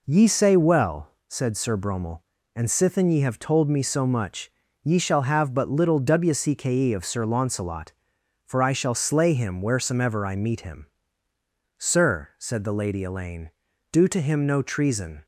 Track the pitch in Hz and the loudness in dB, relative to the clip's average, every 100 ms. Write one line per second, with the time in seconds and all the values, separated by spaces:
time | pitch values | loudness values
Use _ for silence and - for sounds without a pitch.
0 | - 165 220 - 202 185 160 165 98 76 | 2 4 6 6 4 6 6 4 2 -2
1 | - _ _ - 123 104 - 107 101 92 | -12 _ _ -4 -4 -2 -2 -2 -2 -4
2 | 85 85 _ _ _ 113 117 - 185 196 | -6 -10 _ _ _ -6 -2 0 0 2
3 | 180 160 135 110 - 160 147 147 131 143 | 2 2 0 -2 0 2 4 0 0 -2
4 | 131 123 95 - - _ _ _ 143 175 | 0 0 -2 -8 -18 _ _ _ -2 0
5 | - 151 127 151 147 127 92 143 170 156 | 2 0 2 0 0 -2 -2 0 2 2
6 | 127 160 170 139 - 139 131 127 131 101 | 2 2 2 0 -2 -2 -2 0 0 -2
7 | - 123 110 117 127 - 87 82 - _ | -4 -4 -2 0 -2 -4 -6 -8 -12 _
8 | _ _ _ _ _ 131 131 131 135 117 | _ _ _ _ _ 0 0 0 -2 -2
9 | - 147 170 135 110 90 101 127 - 123 | 0 2 2 2 -2 -4 -2 -2 0 -2
10 | 123 107 98 98 110 113 92 73 73 _ | -2 -2 -4 -4 -2 -4 -8 -16 -20 _
11 | _ _ _ _ _ _ _ _ - 175 | _ _ _ _ _ _ _ _ -2 2
12 | 165 85 71 _ - 113 104 104 104 98 | 2 0 -8 _ -6 -4 -4 -2 -2 -4
13 | 92 95 90 85 80 _ _ _ _ 156 | -6 -8 -8 -12 -14 _ _ _ _ 2
14 | 180 196 143 151 143 143 131 - 147 107 | 2 2 -2 0 0 -2 -2 -2 0 0
15 | 85 78 | -6 -12